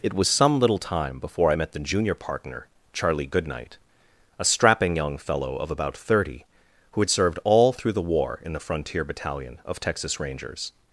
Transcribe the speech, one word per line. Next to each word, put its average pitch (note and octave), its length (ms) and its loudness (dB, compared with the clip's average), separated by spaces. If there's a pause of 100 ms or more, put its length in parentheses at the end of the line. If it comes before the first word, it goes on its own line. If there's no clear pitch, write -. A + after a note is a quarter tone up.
It G2+ 140 -2
was F#2+ 120 2
some C#3+ 320 4
little A2+ 200 4
time C#2 400 -4
before E2 320 2
I D2+ 40 4
met D#2+ 200 -2
the D#2 80 -8
junior F#2 340 0
partner, - 540 -10 (240)
Charlie D2+ 340 0
Goodnight, C#2 520 -4 (600)
a G2 60 -6
strapping F#2+ 500 4
young D2 240 -2
fellow C2+ 380 -4
of D#2 160 -4
about C#2+ 240 -4
thirty, F#2+ 500 0 (460)
who G#2 80 -2
had G2+ 100 2
served F2 340 2
all A#2 280 6
through A2+ 220 -4
the G2 80 0
war D2+ 420 0
in E2+ 80 -6
the D2+ 80 -4
frontier D#2 460 -4
battalion C#2 580 -8
of - 160 -8
Texas - 400 -6
Rangers. - 540 -10 (180)